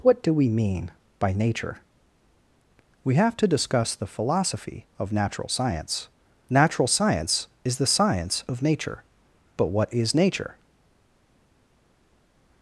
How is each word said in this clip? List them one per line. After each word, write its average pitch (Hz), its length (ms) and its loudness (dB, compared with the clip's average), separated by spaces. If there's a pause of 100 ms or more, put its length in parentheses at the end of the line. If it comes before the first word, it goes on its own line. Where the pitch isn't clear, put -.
What 247 200 4
do 160 100 2
we 143 160 4
mean 98 400 0 (300)
by 98 120 2
nature? 107 500 -4 (1200)
We 131 120 0
have 226 220 2
to 220 100 2
discuss 127 460 0
the - 140 -8
philosophy - 800 -4 (100)
of 101 140 -6
natural 104 360 -2
science. - 640 -4 (400)
Natural 139 380 4
science 127 600 0 (160)
is 127 140 -2
the 139 80 0
science 107 640 0
of 120 140 -6
nature. - 420 -2 (540)
But 101 140 2
What 104 220 0
is 117 220 0
nature? - 440 0 (2000)